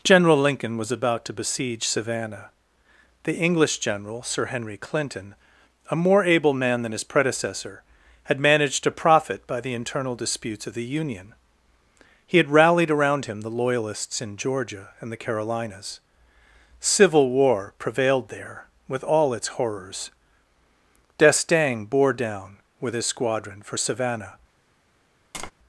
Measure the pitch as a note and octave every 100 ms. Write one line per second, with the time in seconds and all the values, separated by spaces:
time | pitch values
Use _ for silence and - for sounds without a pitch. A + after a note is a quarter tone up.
0 | - F#3 E3+ D3 C#3 C3+ A2+ A2+ A2 A#2
1 | B2 A#2 - A2 G#2+ - C3 A2+ - C3
2 | A2 A2+ A2+ G2+ - _ _ _ _ _
3 | _ _ - C#3 E3+ E3+ C#3+ - A#2+ G2+
4 | G2+ A#2 - - A2 B2+ A2 G2+ - D#3
5 | C#3+ - G2+ - _ _ _ _ - D3+
6 | F3+ G3 F3 E3 D3+ C3+ B2+ B2 A#2 A2
7 | - D3+ C3 - G#2 G2 G#2 F#2+ _ _
8 | _ _ - C3+ D3 D3+ C#3+ - C#3+ -
9 | F3 D#3 - G2 - B2+ B2+ A#2 A#2+ D3
10 | C3 A#2+ A2+ - A#2+ G#2 - G2+ A#2+ D3+
11 | D#3 G2 G2 _ _ _ _ _ _ _
12 | _ _ _ F3 C#3+ D3+ E3 F3 E3 D3
13 | C#3+ C#3+ C3 G#2 A2+ A#2 B2 B2 G#2+ G2+
14 | - - A2+ G2+ C3+ C3+ A#2+ G2 G2 -
15 | A#2+ A2+ - A2 G#2+ A#2 A2+ F#2+ - -
16 | _ _ _ _ _ _ _ _ - -
17 | F#3+ D#3 C3 C3 C3+ G#2+ G2+ _ - A#2
18 | C3 C3+ A2 G2+ F#2+ G#2+ - _ - C3
19 | - D#3 D3 A2+ - - A#2+ G#2 F#2 -
20 | - _ _ _ _ _ _ _ _ _
21 | _ - D3+ - - E3 D3 A#2 G#2 C#3
22 | C#3 B2 A#2 G2+ F#2+ G2+ _ _ B2+ A2+
23 | - - A#2+ A2 G#2 G2+ - A#2+ - A#2+
24 | B2 A#2 F#2+ - _ _ _ _ _ _
25 | _ _ _ - - _